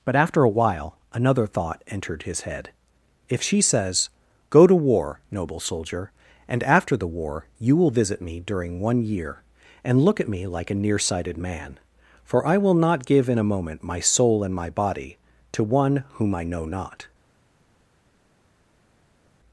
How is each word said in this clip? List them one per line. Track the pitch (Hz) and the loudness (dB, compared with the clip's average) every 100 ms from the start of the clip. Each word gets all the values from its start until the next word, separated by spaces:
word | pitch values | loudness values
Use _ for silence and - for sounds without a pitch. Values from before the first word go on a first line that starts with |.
But | - | 2
after | 131 160 151 | 2 2 4
a | 127 | 4
while | 104 113 82 76 _ _ | 4 0 0 -10 _ _
another | 120 127 127 | -2 0 2
thought | 107 - 82 82 - | 0 -4 -4 -8 -10
entered | 101 - 80 | -10 -8 -10
his | - 85 | -8 -8
head: | - 71 - _ _ _ _ _ _ | -8 -10 -12 _ _ _ _ _ _
if | 123 | -4
she | - 202 | 0 0
says, | 196 123 95 90 - _ _ _ _ | 2 0 0 -4 -6 _ _ _ _
"Go | 143 | 8
to | 180 | 8
war, | 180 143 104 73 - _ | 6 4 2 0 -10 _
noble | 101 80 80 | -8 -6 -8
soldier, | - 85 82 87 92 _ _ _ - | -8 -8 -8 -10 -10 _ _ _ -6
and | 123 | -4
after | 127 170 - 113 | 2 2 2 -2
the | 90 | -2
war | 85 78 71 - _ | -6 -6 -8 -12 _
you | 113 156 | 2 4
will | 170 | 4
visit | 117 101 101 | 2 -2 -4
me | 85 85 | -8 -10
during | 92 98 87 87 | -6 -6 -6 -4
one | 107 123 | 0 0
year | 107 101 76 71 _ _ - - | 0 -4 -6 -12 _ _ -20 -12
and | - 127 | 0 4
look | 170 214 | 4 2
at | - | -4
me | 92 95 | -6 -6
like | 85 85 | -6 -4
a | |
nearsighted | 101 104 101 - 92 87 80 | -2 0 0 0 -2 -4 -8
man, | 90 80 71 69 _ _ _ _ | -8 -8 -12 -18 _ _ _ _
for | _ 123 | _ 0
I | 143 190 | 2 2
will | 202 | 4
not | 170 165 165 | 4 2 0
give | - 139 127 | 2 2 4
in | 117 | 0
a | 104 | 0
moment | 98 85 78 | -2 -4 -10
my | 87 87 | -8 -4
soul | - - 120 110 | 0 2 4 2
and | 98 | 0
my | 92 85 | -4 -6
body | 78 101 71 67 - _ _ _ | -2 -2 -4 -10 -18 _ _ _
to | - | -4
one | 107 135 139 139 - | 0 2 2 0 -4
whom | - 107 | -4 -2
I | 90 | -2
know | 85 85 | -4 -6
not!" | 80 95 - - - _ _ _ _ _ _ _ _ _ _ _ _ _ _ _ _ _ _ _ _ _ _ _ _ | -6 -8 -8 -14 -20 _ _ _ _ _ _ _ _ _ _ _ _ _ _ _ _ _ _ _ _ _ _ _ _